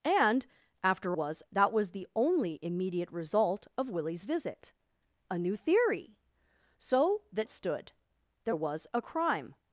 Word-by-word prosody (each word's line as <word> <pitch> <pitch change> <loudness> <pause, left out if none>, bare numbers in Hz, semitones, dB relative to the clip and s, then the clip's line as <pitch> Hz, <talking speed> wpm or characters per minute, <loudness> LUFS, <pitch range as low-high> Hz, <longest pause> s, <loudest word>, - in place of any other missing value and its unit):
And, 265 - +5 0.4
after 185 -1 +2
was, 155 -2 -2
that 200 +1 +5
was 210 -4 +2
the 195 -1 -9
only 235 - +2
immediate 175 +1 -3
result 175 +4 +1
of 260 0 -1
Willie's 170 -1 -4
visit 325 +3 -4 0.6
a 180 - -2
new 180 +4 -1
theory! 425 - +2 0.6
So 335 +12 +3
that 220 0 -2
it 220 - -8
stood: - - -4 0.5
there 225 - 0
was 155 0 -3
a 240 - +1
crime. 330 +6 -1
200 Hz, 140 wpm, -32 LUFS, 175-260 Hz, 0.6 s, And